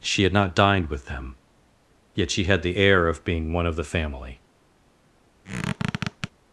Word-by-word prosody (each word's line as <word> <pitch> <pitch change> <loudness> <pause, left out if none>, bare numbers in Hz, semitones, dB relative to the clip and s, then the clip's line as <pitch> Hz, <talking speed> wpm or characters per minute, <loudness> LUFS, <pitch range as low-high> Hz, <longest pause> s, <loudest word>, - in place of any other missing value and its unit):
She 105 - +2
had 95 -1 +3
not 100 -3 +2
dined 100 -4 +4
with 75 -1 -9
them, 65 -2 -12 0.8
yet - - -2
she - - 0
had - - +2
the 90 +1 -2
air 95 -4 +6
of 80 - -4
being 80 -4 -3
one 85 0 -1
of 85 -2 -2
the 85 - -4
family. 70 -5 -6
85 Hz, 155 wpm, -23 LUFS, 75-95 Hz, 0.8 s, air